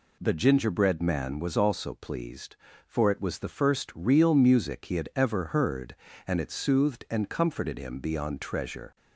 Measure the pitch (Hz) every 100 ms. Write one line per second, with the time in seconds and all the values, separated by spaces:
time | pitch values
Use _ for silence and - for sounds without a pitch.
0 | _ _ - 82 117 139 113 90 98 82
1 | 85 76 65 73 85 82 104 98 - 60
2 | - 67 58 64 - - - - _ -
3 | 107 101 95 - 98 - 139 139 - -
4 | 92 143 165 147 127 127 78 65 - 87
5 | 76 - 131 107 82 151 113 65 62 -
6 | - - - 90 - - - 135 143 120
7 | - 113 104 - 170 - 82 67 64 64
8 | 80 78 76 71 - 85 64 60 57 _
9 | _